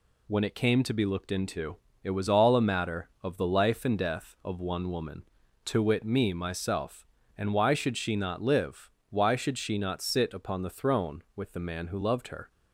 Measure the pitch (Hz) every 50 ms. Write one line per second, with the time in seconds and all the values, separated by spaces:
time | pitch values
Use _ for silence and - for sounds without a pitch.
0 | _ _ _ _ _ - 104 104 104 98 _ - - 120 120 127 131 - 113 107
1 | 107 98 98 92 - - 98 95 95 92 - 90 80 76 - - _ _ _ _
2 | - 98 95 95 92 107 101 104 110 123 127 123 113 104 95 92 87 85 82 85
3 | - _ _ _ - 95 90 - 95 87 92 95 101 110 117 - - 131 113 90
4 | 92 85 80 80 - - - _ _ - 92 90 90 90 87 87 90 90 87 85
5 | 80 76 - - - _ _ _ _ _ _ _ _ - - 117 110 107 107 101
6 | 107 110 117 135 127 101 87 87 90 87 92 - - - 104 78 69 - - -
7 | - _ _ _ _ _ _ - 104 101 101 104 107 127 151 147 - 143 117 -
8 | - - 110 104 98 90 87 - 101 127 147 127 87 69 - - - - _ _
9 | _ _ - 101 101 107 123 127 - 151 135 - - - 110 101 101 95 87 -
10 | - - - 131 120 - - 92 - - 95 92 92 87 - - - 135 135 113
11 | 90 78 73 85 - _ _ 101 95 - - 90 87 85 82 82 85 85 101 98
12 | 95 107 123 123 - - - - - _ _ _ _ _